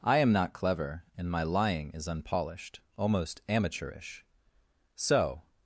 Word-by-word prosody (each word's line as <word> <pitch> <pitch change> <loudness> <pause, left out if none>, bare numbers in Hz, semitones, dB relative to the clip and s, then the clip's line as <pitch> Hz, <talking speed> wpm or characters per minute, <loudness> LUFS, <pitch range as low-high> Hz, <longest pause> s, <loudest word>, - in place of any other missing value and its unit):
I - - +6
am 145 -6 +7
not 95 -4 +4
clever 85 -3 -2
and 90 -1 -5
my 85 -1 0
lying 85 -3 +1
is 80 -1 -8
unpolished, 80 -3 -4 0.2
almost 95 -8 0
amateurish. - - -2 0.7
So 80 - +2
85 Hz, 125 wpm, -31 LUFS, 80-95 Hz, 0.7 s, am